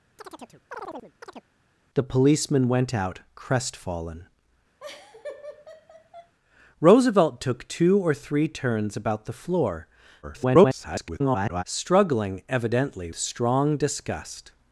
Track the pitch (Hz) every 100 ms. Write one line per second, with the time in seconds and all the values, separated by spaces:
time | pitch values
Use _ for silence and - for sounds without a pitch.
0 | _ _ 415 349 262 - _ 453 381 -
1 | 208 _ 415 - _ _ _ _ _ -
2 | 131 131 135 151 - 139 127 127 127 117
3 | 92 - _ - - 127 - - - 85
4 | 82 82 - _ _ _ _ _ 571 -
5 | - 440 605 571 571 587 622 640 _ 659
6 | _ 698 _ _ _ _ - _ 160 233
7 | 254 202 160 120 135 117 - - 175 202
8 | 175 139 - 147 156 - 127 110 104 110
9 | 110 107 - - - 180 117 82 - _
10 | - - 73 - 127 139 139 - - 80
11 | - 82 135 131 98 87 90 - - 185
12 | 196 120 101 95 - 127 113 120 139 95
13 | 85 80 - - 120 131 147 147 143 -
14 | - 85 - - - _ _